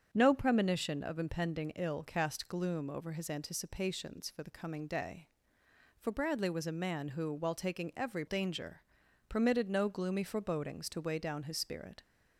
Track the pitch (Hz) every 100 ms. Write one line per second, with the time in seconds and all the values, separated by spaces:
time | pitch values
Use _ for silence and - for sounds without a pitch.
0 | _ 208 254 277 262 226 190 180 - 143
1 | - 160 160 175 170 160 156 - 175 143
2 | 151 175 156 - - 180 180 165 139 143
3 | 165 156 170 147 - 165 180 - 190 -
4 | - - - - 151 - 165 151 151 165
5 | 85 180 156 _ _ _ _ _ - _
6 | - 220 302 269 185 165 160 160 185 160
7 | 143 139 160 151 165 165 185 175 170 -
8 | 262 180 151 196 190 160 82 - _ _
9 | _ _ _ 220 233 240 196 196 208 196
10 | 180 196 196 220 196 156 143 170 160 170
11 | 160 156 160 147 147 156 - 160 - -
12 | _ _ _